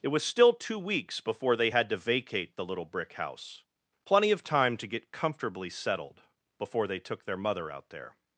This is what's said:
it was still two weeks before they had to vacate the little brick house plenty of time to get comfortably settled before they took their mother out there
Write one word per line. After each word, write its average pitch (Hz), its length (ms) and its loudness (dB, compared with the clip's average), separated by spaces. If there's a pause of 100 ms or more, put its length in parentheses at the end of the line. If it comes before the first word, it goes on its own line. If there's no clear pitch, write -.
it 139 60 -4
was 151 160 0
still 240 300 6
two 220 260 -6
weeks 180 420 -4
before 120 340 2
they 113 140 6
had 113 220 2
to 107 80 0
vacate 113 580 -2
the 95 100 -6
little 90 200 -6
brick 80 300 -8
house - 500 -10 (400)
plenty 202 260 4
of 190 140 0
time 127 320 2
to - 100 -10
get 110 240 -8
comfortably 95 580 -4
settled 85 520 -6 (360)
before 107 300 -2
they 95 140 -4
took - 240 -10
their 95 120 -4
mother 95 320 -2
out 71 200 -12
there 62 260 -14 (220)